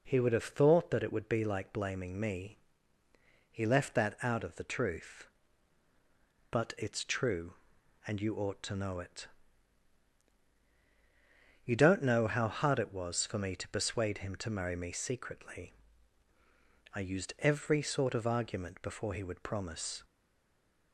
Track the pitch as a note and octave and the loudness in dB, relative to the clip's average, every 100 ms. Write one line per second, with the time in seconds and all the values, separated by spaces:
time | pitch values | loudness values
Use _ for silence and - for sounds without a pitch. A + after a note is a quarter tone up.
0 | - C3 B2 A2+ - - C#3+ E3+ - A#2 | 2 4 4 2 0 6 8 8 4 -2
1 | G#2+ G#2+ G2+ A2+ G#2+ G2 F#2+ A2 G2 F#2+ | 0 -4 0 0 2 -2 -2 -2 -2 -2
2 | F2+ F#2+ A2 F#2 G2 - _ _ _ _ | -6 -4 -2 -4 -8 -16 _ _ _ _
3 | _ _ _ _ _ - A2 C3+ - - | _ _ _ _ _ -2 4 4 4 2
4 | G#2+ - B2 A#2 F#2 - F2 - A2+ D#2 | 0 0 -2 0 -4 -8 -8 -2 -2 -2
5 | - - - _ _ _ _ _ _ _ | -12 -18 -20 _ _ _ _ _ _ _
6 | _ _ _ _ _ A#2 A2+ - G#2 - | _ _ _ _ _ -2 -2 -4 -6 -6
7 | - - B2+ F2 E2+ - _ _ _ _ | -4 0 0 0 -6 -14 _ _ _ _
8 | - G#2 G#2+ G2 G2+ F#2+ - G2+ G2 F#2 | -6 -2 -2 -2 -4 -6 -6 -4 -4 -4
9 | F2 - - - - _ _ _ _ _ | -8 -14 -18 -20 -20 _ _ _ _ _
10 | _ _ _ _ _ _ _ _ _ _ | _ _ _ _ _ _ _ _ _ _
11 | _ _ _ - - - - A#2 D3 G3 | _ _ _ -20 -20 -14 -2 6 8 8
12 | C3+ A#2 A2 A#2 A2+ - D3+ B2+ G2+ G2 | 4 4 4 2 0 2 2 2 0 -4
13 | F2 - - G#2+ G2 F#2 - G2+ - - | -4 -2 -2 -2 -2 -4 -4 -2 -2 0
14 | G#2+ G2 F#2+ F#2 A#2 G#2 F2+ F2 F2 - | 0 -2 -6 -6 -4 -2 -2 -4 -6 -6
15 | - B2+ - - - - F2 - - - | -6 -6 -6 -12 -12 -14 -14 -18 -20 -20
16 | - _ _ _ _ _ _ _ - G#2 | -20 _ _ _ _ _ _ _ -10 -6
17 | F#2+ F#2+ - - D3 D3 - D3+ C#3 - | -4 -4 -6 0 2 2 2 0 2 0
18 | C3 A#2+ A2+ A#2+ A2+ G2 E2+ - - - | 0 0 0 0 0 -4 -6 -8 -10 -6
19 | G#2+ G2 F2+ F2 - G#2+ F2+ D#2+ - - | -4 -4 -6 -8 -4 -4 -4 -8 -8 -10
20 | - _ _ _ _ _ _ _ _ | -14 _ _ _ _ _ _ _ _